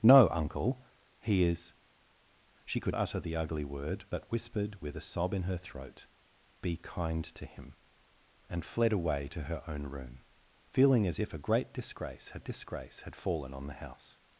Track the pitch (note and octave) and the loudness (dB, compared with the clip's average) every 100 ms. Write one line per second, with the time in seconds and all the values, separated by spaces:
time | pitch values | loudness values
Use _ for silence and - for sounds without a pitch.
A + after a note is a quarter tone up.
0 | A2 C3+ F#2+ E2 D2+ D2 F#2 C3 - - | 12 10 10 4 0 0 0 -2 -10 -20
1 | _ _ A2 G2 F2 E2+ - - _ _ | _ _ 2 4 4 2 -4 -14 _ _
2 | _ _ _ _ _ _ - - G2 F#2 | _ _ _ _ _ _ -6 -2 0 0
3 | G2 G2 E2+ E2 D#2 D#2 C#2+ C#2 D2 G2+ | 0 -2 -2 -2 0 -2 -2 -4 -4 -4
4 | - E2 - A2+ - G#2+ G#2 G2 D2+ C#2+ | -4 -6 -4 -4 -2 -2 -4 -4 -8 -6
5 | - F2+ F2+ F#2+ F2+ F2+ - C2+ C2+ - | -4 -2 0 0 -2 -4 -6 -10 -12 -14
6 | - _ _ _ _ _ F2+ E2+ - - | -20 _ _ _ _ _ -4 -4 -6 -4
7 | E2 D#2+ D#2+ - - - C2 C2 _ _ | 0 0 -4 -10 -12 -12 -14 -16 _ _
8 | _ _ _ _ - F2+ - - A#2 G#2 | _ _ _ _ -6 -6 -4 0 2 2
9 | E2 C#2+ C#2+ E2 D2 D#2+ - D2 D2 C#2 | 0 0 -2 -6 -4 -4 -4 -6 -4 -8
10 | B1 B1 - _ _ _ _ C3 C3+ B2+ | -10 -14 -20 _ _ _ _ 4 6 6
11 | F#2+ E2+ G#2+ D#2 F2 A2+ C3 - - - | 2 0 -4 -4 0 0 0 -8 -8 -6
12 | C#2+ C2 - - - - - D2+ C2 - | -8 -8 -12 -10 -8 -8 -8 -8 -8 -12
13 | - - G2 E2 C2+ C2+ C#2 - C#2 B1 | -12 -6 -2 -2 -2 -8 -8 -8 -12 -12
14 | - - _ | -18 -18 _